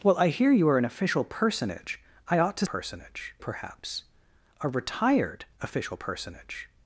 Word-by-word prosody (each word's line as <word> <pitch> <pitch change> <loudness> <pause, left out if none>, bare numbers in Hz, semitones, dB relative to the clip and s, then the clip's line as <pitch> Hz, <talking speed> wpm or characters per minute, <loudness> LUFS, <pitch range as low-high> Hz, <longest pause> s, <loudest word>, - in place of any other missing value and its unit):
"Well, 195 -3 +7
I 180 -1 +6
hear 255 - +4
you 215 - +7
are 135 -3 +6
an 120 - +3
official 170 +10 0
personage 225 0 -2 0.3
I 175 - +4
ought 175 +5 +2
to 205 - +2
personage, 475 - -5
perhaps, - - -8 0.6
a - - 0
retired 260 +4 +1 0.2
official - - -5
personage. 480 0 -8
200 Hz, 150 wpm, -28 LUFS, 170-255 Hz, 0.6 s, Well